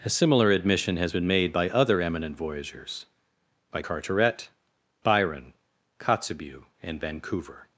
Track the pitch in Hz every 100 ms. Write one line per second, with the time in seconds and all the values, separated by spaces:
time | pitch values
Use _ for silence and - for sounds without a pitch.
0 | 117 - 165 131 107 95 95 92 - 87
1 | 87 90 87 95 90 87 90 117 135 95
2 | 85 82 80 73 78 73 69 - - -
3 | - _ _ _ _ _ _ 82 82 80
4 | - 95 117 - - _ _ _ _ _
5 | 113 104 92 73 64 _ _ _ _ _
6 | - 110 - 73 73 65 69 _ 90 80
7 | 78 78 - 95 76 62 -